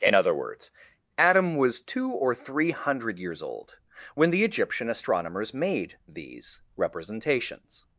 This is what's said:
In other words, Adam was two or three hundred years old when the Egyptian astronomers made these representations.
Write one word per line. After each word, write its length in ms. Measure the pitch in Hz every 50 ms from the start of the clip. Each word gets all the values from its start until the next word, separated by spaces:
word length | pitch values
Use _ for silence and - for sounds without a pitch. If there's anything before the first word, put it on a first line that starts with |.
In 140 | - 98 101
other 200 | 98 90 90 80
words, 380 | 71 64 - - _ - - _ - - - _ _ _ _ _
Adam 380 | - 160 175 185 190 185 175 160
was 260 | 143 131 123 120 -
two 300 | _ - - 254 262 262
or 220 | 247 - 135 127 120
three 380 | - - - 135 151 160 170
hundred 480 | 160 - - 143 139 131 113 117 95 87
years 220 | 90 87 82 73
old 360 | 78 67 60 50 - - - _ _ _ _ - - - -
when 160 | 143 156 170
the 120 | 170 190 214
Egyptian 460 | 220 - - 101 - - - 120 117
astronomers 640 | 113 - - - - 90 85 82 87 98 107 - -
made 420 | 131 160 196 185 117 87 76 - _ _
these 540 | - 76 80 76 64 62 58 - - - - - _ _
representations. 1080 | - 87 82 - 87 80 90 110 113 - 151 139 123 - - - - _ - - - _ _ _